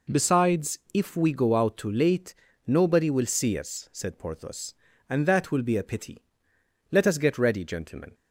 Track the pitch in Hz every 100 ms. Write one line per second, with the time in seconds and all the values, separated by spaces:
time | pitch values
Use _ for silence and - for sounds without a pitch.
0 | - 147 - 180 180 170 147 - _ 202
1 | 196 170 160 131 120 113 113 - 107 107
2 | 165 185 - - _ _ - 143 180 165
3 | 160 135 120 - 123 85 71 - - -
4 | 95 - 85 80 - - - _ _ _
5 | _ 131 151 190 - 143 120 107 - 110
6 | - - _ _ _ _ _ _ _ 185
7 | 202 151 147 127 120 101 85 85 80 -
8 | 71 _ _